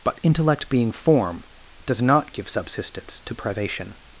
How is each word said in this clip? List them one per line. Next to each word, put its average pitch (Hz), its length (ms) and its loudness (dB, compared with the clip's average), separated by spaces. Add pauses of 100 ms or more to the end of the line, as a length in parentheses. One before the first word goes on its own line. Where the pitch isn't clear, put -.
But - 200 -2
intellect 156 460 2
being 120 220 2
form, 101 520 2 (420)
does 113 160 0
not 139 300 4
give - 180 -10
subsistence - 680 -6
to - 160 -10
privation. 101 600 -6 (240)